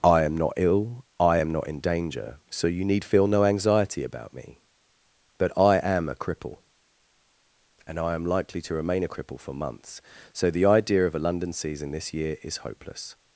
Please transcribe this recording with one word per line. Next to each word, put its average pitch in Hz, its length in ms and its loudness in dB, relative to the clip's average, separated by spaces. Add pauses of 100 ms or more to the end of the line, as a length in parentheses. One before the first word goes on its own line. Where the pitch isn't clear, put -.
I 85 200 6
am 78 120 0
not 82 220 0
ill, 104 480 0 (140)
I 85 180 4
am 80 140 0
not 80 160 -4
in 76 120 -8
danger; 71 600 -4 (100)
so - 160 -4
you 87 180 0
need 98 220 0
feel 101 220 6
no 104 180 4
anxiety 101 580 2
about 62 300 -12
me; 62 240 -16 (800)
but 90 180 2
I 98 220 6
am 87 320 0
a 64 60 -8
cripple; - 420 -8 (1300)
and 80 140 -8
I 82 160 -2
am 82 100 -6
likely 87 380 -2
to - 100 -6
remain 87 300 -2
a 85 40 -4
cripple - 320 -12
for - 140 -12
months; 69 480 -10 (320)
so - 160 0
the 87 160 2
idea 104 400 4
of 82 80 -2
a 80 60 -4
London 87 340 -2
season 73 380 -8
this 78 240 -8
year 78 260 -4
is - 160 -10
hopeless. - 580 -14 (200)